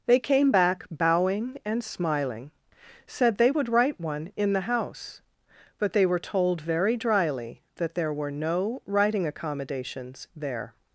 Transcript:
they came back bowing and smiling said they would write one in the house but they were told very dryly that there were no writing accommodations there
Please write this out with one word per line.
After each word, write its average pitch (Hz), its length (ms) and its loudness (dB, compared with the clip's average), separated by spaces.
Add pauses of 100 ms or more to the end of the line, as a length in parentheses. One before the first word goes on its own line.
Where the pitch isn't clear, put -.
they 247 120 6
came 277 320 4
back 185 420 4
bowing 185 720 2
and 220 180 -2
smiling 143 680 -4 (560)
said 233 300 2
they 240 140 6
would 277 200 0
write 240 300 0
one 156 380 -6
in 202 160 0
the 190 160 -2
house 208 520 -6 (560)
but - 160 -2
they 196 120 4
were 175 140 0
told 180 400 0
very 165 360 0
dryly 160 680 -2 (140)
that 165 180 -2
there 156 200 -2
were 147 180 -4
no 175 540 -2
writing 202 400 0
accommodations 139 1080 -6
there 123 380 -6 (220)